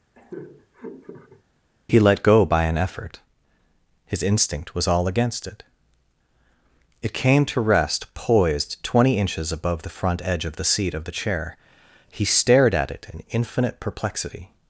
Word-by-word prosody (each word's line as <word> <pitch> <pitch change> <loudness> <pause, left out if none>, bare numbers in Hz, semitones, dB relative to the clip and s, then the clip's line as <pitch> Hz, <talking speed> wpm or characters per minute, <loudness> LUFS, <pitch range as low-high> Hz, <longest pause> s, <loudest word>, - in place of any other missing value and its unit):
He 115 - +7
let 100 -2 +4
go 105 -1 +7
by 80 0 +1
an 80 -1 -1
effort; 95 -2 -6 0.9
his - - -5
instinct 95 -6 0
was 90 - 0
all 90 +1 +1
against 120 +4 -2
it. - - -14 1.4
It - - -5
came 140 +2 +3
to 125 - -2
rest 110 -2 0
poised 75 -2 0
twenty 120 -1 +3
inches 85 -5 -3
above 85 0 -4
the - - -12
front 90 -1 -3
edge 90 -4 -3
of 80 -1 -7
the 95 +1 0
seat 95 -6 0
of 80 - -7
the - - -8
chair. - - -5 0.5
He 105 - -5
stared 120 +1 +5
at 75 -3 -2
it - - -16
in - - -15
infinite 120 +1 -3
perplexity. - - -7
95 Hz, 145 wpm, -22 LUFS, 85-115 Hz, 1.4 s, He